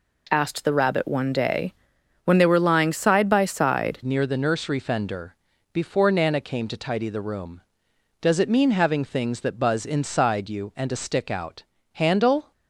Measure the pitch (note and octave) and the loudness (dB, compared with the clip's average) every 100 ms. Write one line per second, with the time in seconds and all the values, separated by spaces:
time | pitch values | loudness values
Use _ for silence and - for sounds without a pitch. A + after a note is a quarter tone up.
0 | _ _ _ D3+ D3 - D3+ D3 C3 - | _ _ _ 0 0 -2 0 2 2 0
1 | - C3+ C3+ C3+ A#2+ - F#3 _ _ _ | -2 -2 -2 0 0 -2 -6 _ _ _
2 | _ _ - F3+ F3 E3+ E3+ D#3+ D#3 D#3+ | _ _ 2 4 6 6 4 2 2 0
3 | G#3+ G3 G3+ G3+ F#3+ - C#3 C3 - - | 2 4 4 2 2 0 0 0 -4 -6
4 | B2+ C3+ C3+ C3 C#3+ D#3+ - C3+ - A2+ | -4 -2 0 0 0 -2 -4 -6 -2 -4
5 | G2+ F#2 E2+ _ _ _ _ E3 E3+ G3 | -4 -8 -12 _ _ _ _ -8 -4 2
6 | G3 F#3+ D#3+ D3 - B2 A2+ A#2 - A#2 | 2 4 2 0 -4 -6 -6 -8 -6 -4
7 | A2+ G#2 G#2 G2+ F2 F2 _ _ _ _ | -4 -6 -6 -8 -10 -14 _ _ _ _
8 | _ _ E3 E3 F#3+ A#3+ C#4 F#3+ E3 D3+ | _ _ 0 2 2 4 2 4 2 0
9 | C3+ C3+ A#2+ A#2+ C3 G2+ B2 A2+ G#2 D3 | -2 -4 -4 -4 -6 -2 0 0 -2 -4
10 | C#3 - B2+ G#2+ G2 G#2 G2+ - C3 B2 | -2 0 0 0 -4 -8 -8 -6 -6 -6
11 | - C3+ - G2 E2 - _ _ _ - | -2 -4 -2 -8 -8 -14 _ _ _ -2
12 | D#3+ G3 A#3 D4 - _ | 0 4 2 2 -4 _